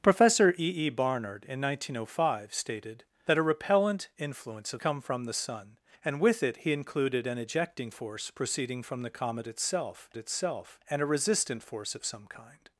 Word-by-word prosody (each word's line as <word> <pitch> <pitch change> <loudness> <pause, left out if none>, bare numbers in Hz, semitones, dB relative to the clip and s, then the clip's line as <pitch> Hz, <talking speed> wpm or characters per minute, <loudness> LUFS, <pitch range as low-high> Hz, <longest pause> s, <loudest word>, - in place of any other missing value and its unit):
Professor 200 -2 +9
E 165 - 0
E 160 -3 +1
Barnard 120 -8 -2
in 130 0 -7
nineteen 140 0 -2
oh 110 -1 -5
five 110 -7 0
stated 110 +2 -5 0.2
that 160 -2 +6
a 160 - +5
repellent 200 +5 +3
influence 120 -8 -7
of - - -9
come 150 -3 0
from 125 -1 -4
the 115 - -6
Sun, 110 -2 -4 0.3
and 150 0 -1
with 225 +1 +6
it - - 0
he 160 - 0
included 135 -3 0
an 120 -1 -2
ejecting 130 +1 -3
force 110 +1 -8
proceeding 130 -2 -2
from 125 +1 -7
the 120 - -6
comet 115 -2 -4
itself 115 - -2
itself - - -4
and 145 -1 0
a 145 - +2
resistant 145 - +2
force 105 -2 -6
of - - -13
some 105 -3 -4
kind. - - -19
130 Hz, 185 wpm, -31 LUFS, 115-160 Hz, 0.3 s, Professor